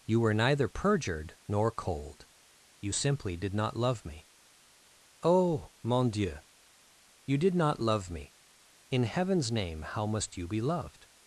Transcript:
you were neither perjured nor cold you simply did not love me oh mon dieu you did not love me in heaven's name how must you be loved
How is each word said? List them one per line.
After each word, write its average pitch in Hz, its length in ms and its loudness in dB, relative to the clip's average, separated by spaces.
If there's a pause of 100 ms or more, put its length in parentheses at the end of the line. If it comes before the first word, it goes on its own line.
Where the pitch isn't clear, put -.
you 110 140 2
were 113 140 4
neither 123 340 2
perjured 95 680 -2 (100)
nor 104 240 2
cold - 560 -8 (540)
you 101 100 -4
simply 104 480 -2
did 95 160 -4
not 104 240 -2
love 120 280 0
me 78 220 -14 (960)
oh 175 480 2 (120)
mon 123 260 2
dieu 98 300 -2 (880)
you 139 100 2
did 180 180 2
not 151 260 2
love 110 300 0
me 73 260 -10 (540)
in 127 140 2
heaven's 175 480 0
name 85 300 -2
how 107 240 -4
must 107 320 -4
you 87 100 -6
be 107 140 -2
loved 135 460 -6 (180)